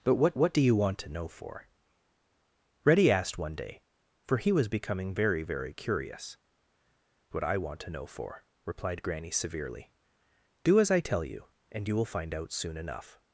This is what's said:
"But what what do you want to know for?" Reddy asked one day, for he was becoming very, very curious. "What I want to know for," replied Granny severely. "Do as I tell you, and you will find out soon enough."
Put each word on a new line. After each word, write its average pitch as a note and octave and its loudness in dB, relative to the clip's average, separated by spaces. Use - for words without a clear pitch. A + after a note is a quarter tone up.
"But C3 6
what D3+ 4
what D#3 2
do D3+ 4
you B2 8
want G2+ 2
to - -12
know D#2+ -6
for?" - -14
Reddy D#3+ 8
asked F#2 0
one D#2 -4
day, C#2 -10
for B2 2
he G3 2
was C#3+ 4
becoming F#2+ -4
very, F#2 2
very D2 -6
curious. - -6
"What D2+ -2
I F#2+ 0
want D2+ -6
to - -10
know C#2+ -8
for," - -12
replied F2+ -6
Granny E2 -6
severely. C#2+ -6
"Do G3 8
as G3+ 2
I F#3 4
tell F2 -2
you, - -10
and G#2 -6
you G#2+ 0
will A2 2
find E2 -4
out D#2+ -6
soon D#2+ -6
enough." D#2+ -10